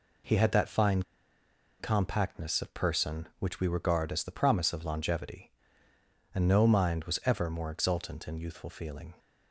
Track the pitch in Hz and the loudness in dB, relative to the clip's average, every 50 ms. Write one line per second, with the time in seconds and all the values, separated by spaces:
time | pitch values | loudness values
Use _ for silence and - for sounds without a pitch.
0 | _ _ _ _ _ - 113 95 110 107 - 107 - - - - 107 101 98 92 | _ _ _ _ _ 0 4 4 4 4 4 2 2 2 0 2 2 4 4 2
1 | 90 _ _ _ _ _ _ _ _ _ _ _ _ _ _ _ - - 110 104 | 0 _ _ _ _ _ _ _ _ _ _ _ _ _ _ _ -2 0 2 2
2 | 95 - - 110 98 - - - 82 78 - - - - _ - - 87 80 - | 2 2 0 0 0 0 -2 -8 -6 -4 -4 -4 -6 -6 _ 0 0 0 0 0
3 | - 80 78 80 80 - _ _ 98 90 - - 92 87 85 85 - 90 85 82 | -2 -2 -4 -4 -6 -8 _ _ -4 -4 0 0 0 0 0 0 0 2 0 2
4 | 80 78 78 - - - - - - 139 120 92 - - - 80 82 82 78 80 | 0 -2 -4 -6 -6 -8 -4 0 2 2 2 2 0 -2 -4 -4 -4 -2 -2 -2
5 | 78 - 85 82 - - - 87 - _ _ _ _ _ _ _ _ _ _ _ | 0 -2 -2 -2 -4 -10 -12 -16 -16 _ _ _ _ _ _ _ _ _ _ _
6 | _ _ _ _ _ _ - 95 90 90 95 104 113 117 110 101 92 87 85 82 | _ _ _ _ _ _ -2 0 4 4 6 6 6 6 6 4 4 2 0 -2
7 | - - - - - 127 120 - 90 82 82 82 82 78 78 - - 92 90 85 | -4 -4 -6 -2 0 -2 0 0 -2 -4 -4 -4 -6 -6 -4 -2 0 0 0 -2
8 | - - 76 73 - - 80 80 82 85 - - - 73 - - 82 78 73 76 | -4 -8 -10 -10 -8 -8 -6 -6 -6 -8 -8 -8 -12 -12 -10 -8 -8 -8 -8 -10
9 | 80 85 87 - _ _ _ _ _ _ | -12 -14 -16 -20 _ _ _ _ _ _